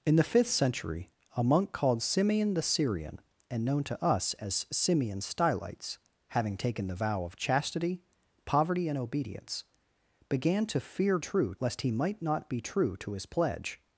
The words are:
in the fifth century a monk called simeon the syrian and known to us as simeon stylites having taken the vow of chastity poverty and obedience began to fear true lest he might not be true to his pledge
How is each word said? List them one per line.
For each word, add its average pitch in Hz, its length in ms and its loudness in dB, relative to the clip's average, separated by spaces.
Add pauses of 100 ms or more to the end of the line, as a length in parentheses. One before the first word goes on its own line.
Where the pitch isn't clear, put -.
in 151 120 6
the 160 80 6
fifth 240 260 4
century 90 600 0 (280)
a 123 60 2
monk 160 300 4
called 120 280 2
simeon 208 540 2
the 160 80 -2
syrian 87 560 0 (320)
and 117 120 -2
known 139 200 0
to - 200 -6
us 143 320 2
as - 360 -2
simeon 117 500 0
stylites 98 800 -2 (300)
having 110 280 0
taken 110 300 -2
the 92 80 -4
vow 104 280 0
of 85 120 -8
chastity 160 680 -2 (420)
poverty 170 440 0
and 143 100 -2
obedience 123 680 -6 (640)
began 170 380 2
to - 140 -2
fear 190 400 0
true 131 400 0
lest 123 240 -2
he 131 80 0
might 151 320 -2
not 160 260 -2
be 123 120 -2
true 113 380 0
to - 160 -6
his 98 120 -6
pledge 117 540 -4 (180)